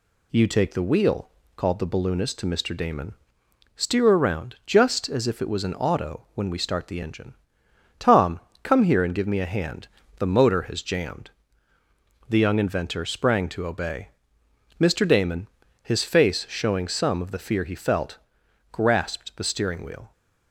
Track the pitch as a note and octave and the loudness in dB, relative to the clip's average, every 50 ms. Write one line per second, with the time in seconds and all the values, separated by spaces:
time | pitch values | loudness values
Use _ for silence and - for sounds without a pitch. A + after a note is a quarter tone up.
0 | _ _ _ _ _ _ - A#2 A2+ G#2 - A2 G2 F2 - F#2 F2+ F#2 C#3+ G#3 | _ _ _ _ _ _ 2 2 2 4 4 2 2 2 0 -4 0 0 2 2
1 | G#3+ D3 D#2 - - _ _ _ _ _ _ - - F#2 F2 G#2 F#2+ E2+ G2 F#2+ | 2 2 0 -2 -8 _ _ _ _ _ _ -2 0 0 0 0 -2 -2 -2 0
2 | F2+ F#2 F2+ F2+ F2+ - - - - F#2 F2 - - - F2 E2+ E2+ E2 D#2+ D2 | 0 0 0 -2 -2 -4 -6 -6 -4 -4 -4 -4 -6 -8 -6 -6 -6 -6 -6 -8
3 | D2+ G2 - _ _ _ _ _ _ _ _ _ _ _ _ - - - - A#3+ | -8 -10 -12 _ _ _ _ _ _ _ _ _ _ _ _ -10 -6 -2 0 4
4 | A#3+ A3+ G3 F3+ C#3+ G2+ E2 D#2+ E2+ A#2+ - _ _ - - G3+ B3 B3 - - | 6 6 6 6 4 2 0 -2 -6 -10 -16 _ _ 2 4 4 4 4 2 -6
5 | - - - B2 A2+ A#2 A2 - - - G#2+ G2 G2 F#2 F2 - B2 D3+ F3 - | -6 -4 -4 -2 -2 -4 -4 -4 -4 -2 -2 -2 -2 -4 -4 -2 0 0 0 0
6 | D#2 D#2 E2+ - _ _ _ - G2+ F#2+ F2 E2+ - - F#2+ F2 D#2 - F2+ F2 | -2 -6 -10 -12 _ _ _ -4 -4 -2 -2 -4 -4 -2 -2 -4 -4 -6 -10 -8
7 | D2+ D#2 D#2+ - - - - _ _ _ _ _ _ _ _ _ _ _ _ _ | -8 -10 -12 -14 -18 -20 -20 _ _ _ _ _ _ _ _ _ _ _ _ _
8 | - B3 A#3+ D3 F#2+ F2 E2 - - _ _ _ _ - C4+ C4 A3 F3 C3 F#2 | 4 6 8 8 6 4 -2 -6 -12 _ _ _ _ 2 4 4 6 4 4 4
9 | F2+ F2 F2+ G2+ F#2+ G2+ G2+ F#2+ F#2 E2+ F#2+ G#2+ E2 D#2 - - - - _ _ | 2 0 0 -2 -2 -2 -2 -2 -2 -4 -4 -4 -6 -6 -8 -12 -16 -20 _ _
10 | _ _ - _ G2+ F#2 F#2 A#2 C3+ A#2 F#2+ F2+ E2+ - - - - - F#2+ F2+ | _ _ -6 _ -2 2 4 6 6 6 4 2 -2 -6 -10 -10 -6 -6 -6 -6
11 | E2+ C#2 - - - - _ _ _ _ _ _ _ _ _ _ _ _ _ _ | -6 -8 -12 -16 -18 -20 _ _ _ _ _ _ _ _ _ _ _ _ _ _
12 | _ _ _ _ _ - A2 A2 G#2+ G#2 G#2 A2 G#2 F#2+ G2 F#2 F2 F2 - F2 | _ _ _ _ _ 0 2 4 4 4 4 2 0 0 -2 -4 -4 -4 -6 -6
13 | E2+ - - - - B2+ A#2 G2+ F#2 E2+ - - F2+ F2 E2 - F2 E2 D#2 B1 | -6 -6 -6 0 0 2 2 2 0 -4 -6 -8 -8 -8 -6 -6 -6 -6 -6 -10
14 | - - _ _ _ _ _ _ _ _ _ _ _ _ _ _ D#3+ F3 - - | -12 -16 _ _ _ _ _ _ _ _ _ _ _ _ _ _ 0 2 2 0
15 | G#3+ F3 C#3+ G#2 F#2 F2 E2+ E2+ G2+ _ _ _ _ _ _ _ _ - A#2 - | 2 4 4 4 4 0 -2 -6 -8 _ _ _ _ _ _ _ _ -4 -4 -4
16 | - - - E3+ C#3+ G2 E2+ - - - - - - A2 G2 F#2+ F2+ F2 - - | -2 2 4 4 4 4 2 -2 -8 -8 -8 -4 -2 0 0 -2 -2 -4 -4 -2
17 | E3 D3 G2 F2 F2 F#2 G2+ F#2 - - A2+ F#2+ F2 E2 F2+ - - - A2 E2+ | -2 0 0 -2 -4 -6 -8 -12 -4 -4 -2 -2 -2 -4 -8 -6 -2 0 0 0
18 | C#2 - - _ _ _ _ _ _ _ _ _ _ _ - - A2 A#2 A#2 G2 | -2 -6 -12 _ _ _ _ _ _ _ _ _ _ _ -4 0 2 2 2 2
19 | - - - - _ - _ - - - - - G#2 F#2 E2+ F2+ - - - - | 0 -4 -10 -12 _ -18 _ -8 -6 -6 -4 -2 -2 -4 -4 -6 -10 -12 -14 -16
20 | A#2 - _ _ _ _ _ _ _ _ | -16 -20 _ _ _ _ _ _ _ _